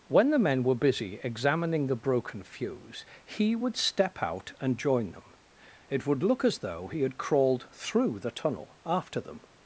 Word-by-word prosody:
When 270 +8 +6
the 300 - +4
men 135 - +3
were 130 +1 +4
busy 115 -5 +1
examining 140 +5 +1
the 135 - +1
broken 120 0 -2
fuse - - -10 0.2
he 215 +1 0
would 240 0 -2
step 190 -1 +2
out - - -4
and 130 -3 0
join 120 - +1
them. - - -20 0.5
It 135 0 -2
would 145 -2 +1
look 255 +1 +3
as 245 -4 +3
though 90 +3 -7
he 160 - -5
had 130 -1 0
crawled 135 -4 +2
through 235 +3 0
the - - -5
tunnel - - -5
after - - -2
them. - - -15
135 Hz, 180 wpm, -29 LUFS, 125-190 Hz, 0.5 s, When